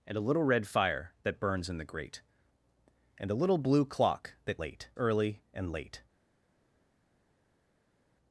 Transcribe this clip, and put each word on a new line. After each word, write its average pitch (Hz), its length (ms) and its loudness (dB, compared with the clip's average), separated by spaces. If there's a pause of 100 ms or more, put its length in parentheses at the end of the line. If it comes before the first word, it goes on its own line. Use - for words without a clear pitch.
And 107 120 -4
a 107 40 0
little 147 220 2
red 120 240 4
fire 85 460 0 (100)
that 101 160 -2
burns 95 300 0
in 87 80 -4
the 78 80 -8
grate. - 360 -10 (960)
And 98 140 -4
a 104 40 2
little 180 220 2
blue 143 280 4
clock - 480 0 (120)
that 101 140 -4
late - 420 -10
early 107 460 0 (100)
and 90 180 -6
late. - 340 -8 (2250)